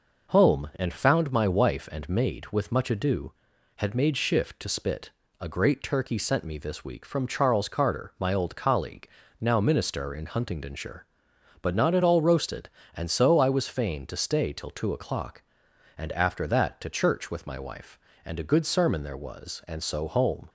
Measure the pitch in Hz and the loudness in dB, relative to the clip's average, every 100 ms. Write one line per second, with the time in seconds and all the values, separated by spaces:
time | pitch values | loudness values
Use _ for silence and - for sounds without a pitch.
0 | _ _ _ 190 165 71 71 - 90 - | _ _ _ 6 6 6 -2 -4 -4 2
1 | 131 165 151 123 104 90 117 73 - 78 | 4 4 2 2 2 4 4 2 -6 -10
2 | 73 95 123 67 - 104 - 123 - 104 | -2 0 0 -4 -4 -4 0 -2 0 -2
3 | 147 90 71 _ _ _ _ - 101 120 | 0 -2 -4 _ _ _ _ -6 -2 0
4 | 151 131 - 156 - - - - 98 - | 0 0 0 0 0 -8 -4 -2 -2 -4
5 | - _ _ _ 87 85 107 147 - 135 | -10 _ _ _ -8 2 2 2 -2 -4
6 | - 110 - 135 80 76 78 - 67 60 | -2 -2 0 -2 -2 -6 -6 -8 -10 -12
7 | - 139 127 - 135 110 - - 135 71 | -6 -4 -4 0 2 4 0 0 0 0
8 | - _ 92 98 90 - 135 117 67 - | -8 _ 0 0 -2 -2 0 0 -2 -10
9 | - - _ _ 113 117 110 151 - - | -20 -20 _ _ 2 4 4 2 0 -4
10 | 69 73 76 117 123 80 71 69 - - | -6 -6 -6 -4 -4 -6 -6 -10 -12 -14
11 | _ _ _ _ _ _ 90 92 143 180 | _ _ _ _ _ _ -2 2 4 4
12 | 175 175 156 170 - - - _ - - | 4 4 6 4 2 -8 -12 _ -16 -6
13 | 85 - 127 165 135 135 - - 107 73 | -2 4 6 6 6 2 -2 -2 -2 -2
14 | 67 - - 151 92 69 76 - 107 - | -6 -4 0 0 0 -4 -10 -4 -4 -4
15 | - 123 62 - _ _ _ _ _ - | -4 -6 -6 -14 _ _ _ _ _ -10
16 | 78 85 90 - 80 123 95 - - - | -6 0 0 0 0 2 2 -2 -8 0
17 | 180 - - 80 - 67 67 53 - - | 0 0 -6 -8 -8 -10 -10 -12 -16 -20
18 | _ _ - 82 78 156 151 - 170 82 | _ _ -8 -6 2 2 2 2 2 0
19 | 69 67 69 - - - - 80 - 76 | -4 -8 -10 -12 -12 -12 -10 -6 -4 -4
20 | 78 127 123 78 - | 0 2 0 -2 -8